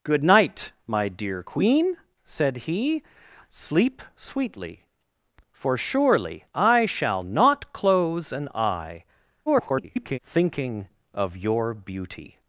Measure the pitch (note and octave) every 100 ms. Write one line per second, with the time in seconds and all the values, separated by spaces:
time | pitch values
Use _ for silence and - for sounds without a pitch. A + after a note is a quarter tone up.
0 | - D3 D3+ G#3 E3+ - - _ - A2
1 | G2+ F2+ G2+ F#2 - - G3+ C#4+ F4+ E4+
2 | _ _ - - C#3+ B2 D#3 F3+ C4+ D#4+
3 | _ _ - - _ - - D#3 B3+ -
4 | - _ - C4+ B3+ - F2 F#2 _ _
5 | _ _ _ - _ _ C3+ B2+ - C4+
6 | C#4+ E3 E2+ E2 _ C3+ G#3 A#3+ A3 -
7 | C3 F#2+ F2+ A#2 B3+ C#4+ - - G3 F#3+
8 | E3+ E3+ D#3+ C3 C#3+ - A2 F2+ D#2+ E2+
9 | _ _ _ _ D4+ C#4 - C3 - -
10 | - C3 _ E3+ F3 - B2+ A2 F#2+ _
11 | _ - G2 F#2 G#2 A2 A2+ G#2+ F#2+ F#2+
12 | F#2 - - _